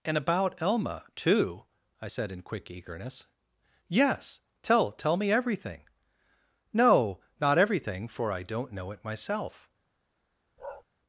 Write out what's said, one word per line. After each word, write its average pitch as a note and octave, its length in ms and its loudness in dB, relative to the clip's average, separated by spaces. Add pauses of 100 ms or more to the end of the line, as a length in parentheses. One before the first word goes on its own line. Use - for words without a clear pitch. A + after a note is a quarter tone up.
"And D#3 140 -2
about F3 420 0
Elma, D#3+ 460 -2 (100)
too?" C#3 500 2 (360)
I A2 60 -8
said G2+ 260 -4
in F2+ 100 -10
quick - 280 -10
eagerness. F2+ 560 -12 (600)
"Yes, - 540 0 (220)
tell G3+ 300 4
tell E3 260 0
me G3+ 120 -2
everything." G#3+ 600 -2 (840)
"No, F3+ 480 4 (180)
not C#3+ 200 4
everything, C3 500 0
for A2 240 -4
I F2+ 100 -4
don't A2+ 300 -6
know F#2+ 200 -8
it G#2 120 -14
myself. A#2 640 -6 (1400)